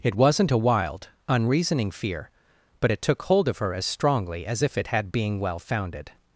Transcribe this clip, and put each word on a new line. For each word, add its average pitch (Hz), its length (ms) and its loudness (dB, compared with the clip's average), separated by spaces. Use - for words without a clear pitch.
It 110 120 0
wasn't 143 360 4
a 123 60 4
wild, 104 520 0
unreasoning 127 640 0
fear, 87 400 -6
but 113 120 2
it 104 100 0
took - 220 0
hold 185 260 4
of 113 100 -2
her 95 140 -2
as 92 140 -4
strongly 92 580 -2
as 113 180 -4
if - 140 -2
it - 120 -2
had 104 220 -2
being 104 300 -2
well 90 180 -2
founded. 87 520 -6